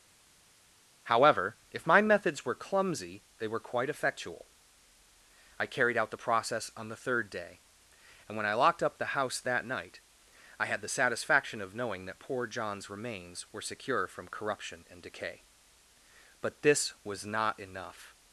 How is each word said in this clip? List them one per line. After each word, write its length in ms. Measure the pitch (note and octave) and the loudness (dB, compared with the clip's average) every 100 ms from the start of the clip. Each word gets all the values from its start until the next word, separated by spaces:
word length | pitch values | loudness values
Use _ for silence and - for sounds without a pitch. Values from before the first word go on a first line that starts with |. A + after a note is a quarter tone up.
| _ - - - - - - - - - | _ -20 -20 -20 -20 -20 -20 -20 -20 -18
However, 520 | - A#2 D3 G#2+ F#2 - - | 2 8 8 8 0 -4 -12
if 160 | A2+ D#3+ | -6 6
my 140 | F3+ | 6
methods 440 | G#3+ G#3 F#3 D3 | 8 4 4 -2
were 100 | B2+ | -6
clumsy, 680 | A2+ - G3 F#3+ C#3+ F2+ G2 - - | -6 0 0 2 -2 -6 -12 -18 -8
they 80 | A2 | -6
were 120 | A2 | -6
quite 320 | - A#2+ C3+ | -4 -2 -2
effectual. 560 | - D3+ - F#2+ E2 - _ - - - - - - - - - - | 0 -2 -2 -12 -12 -18 _ -20 -20 -20 -20 -20 -20 -20 -20 -20 -6
I 80 | G#2+ | -4
carried 300 | - A#2+ A2+ | 2 2 4
out 140 | A2 | 0
the 60 | A2+ | -2
process 560 | - A2+ - A2+ - - | 0 0 0 -4 -6 -10
on 120 | A2 | -10
the 80 | A2 | -6
third 340 | - A#2+ G#2 | 0 0 0
day; 300 | F#2+ F2 F2+ - - - - - - - | -8 -10 -16 -20 -20 -20 -20 -20 -20 -10
and 100 | G#2+ | -4
when 80 | G#2 | 0
I 80 | |
locked 280 | G#2+ D3+ E3 | 4 4 4
up 160 | D#3 - | -2 -2
the 160 | A2 | -4
house 280 | D3 C3 - | -2 -2 -2
that 240 | B2+ B2 A2+ | -2 -2 -2
night, 340 | A#2+ F2 - - _ - - - - | -8 -8 -18 -20 _ -20 -20 -20 -6
I 80 | A2 | -2
had 140 | A2 | -2
the 140 | G#2 | -2
satisfaction 680 | - B2 A2+ - C#3+ - A#2 | 2 2 2 4 2 4 -8
of 160 | F#2+ G#2 | -8 -4
knowing 300 | B2 F#2 F#2 | -4 -4 -8
that 180 | - | -14
poor 240 | - C3 A#2+ | -6 -4 -2
John's 420 | A#2 G#2+ G2 F#2+ | -4 -4 -6 -8
remains 640 | G2+ A#2+ G2+ F2 F2 - | -8 -8 -8 -12 -16 -12
were 80 | G#2+ | -10
secure 480 | - G#2 - A#2 F2+ | -10 -8 -2 0 0
from 220 | - F2+ | -6 -12
corruption 560 | - G#2+ G2 - E2 E2+ | -6 -4 -4 -8 -14 -18
and 120 | F2+ | -18
decay. 420 | F2 - F2+ - - - - - - - - - - - | -16 -8 -8 -10 -20 -20 -20 -20 -20 -20 -20 -20 -20 -8
"But 220 | A2+ - | -8 2
this 320 | D3+ D3 - - | 4 4 2 -6
was 220 | G#2 G2 G2+ | -10 -8 -4
not 340 | A2 A2 A2+ | 0 0 -2
enough. 560 | F#2+ F#2+ F2 - - - - | -10 -12 -12 -16 -20 -20 -20